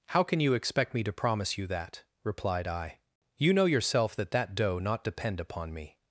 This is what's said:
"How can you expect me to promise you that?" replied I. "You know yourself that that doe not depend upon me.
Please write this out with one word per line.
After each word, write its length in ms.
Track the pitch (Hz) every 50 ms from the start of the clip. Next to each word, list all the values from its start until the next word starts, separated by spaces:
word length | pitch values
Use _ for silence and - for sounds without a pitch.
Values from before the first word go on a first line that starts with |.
| _
"How 160 | - - 175 180
can 160 | - 180 165
you 140 | 151 139 123
expect 400 | 117 - - - 139 127 - -
me 100 | 120 107
to 100 | 104 98
promise 440 | - - 120 110 107 98 - -
you 100 | - 98
that?" 360 | 90 92 87 82 - - - _ _ _ _ _
replied 440 | 110 101 - - 98 90 90 90
I. 320 | 87 85 85 82 82 - _ _ _ _ _ _ _ _
"You 160 | _ 139 170 190
know 120 | 196 190
yourself 500 | 180 151 120 107 - - 127 113 107 -
that 160 | - 104 -
that 240 | - 123 120 95 98
doe 240 | 95 110 98 90 90
not 240 | 92 101 113 - _
depend 360 | 110 - - - 113 98 87
upon 340 | 95 _ - 85 82 80 80
me. 240 | 80 76 73 _ _ _ _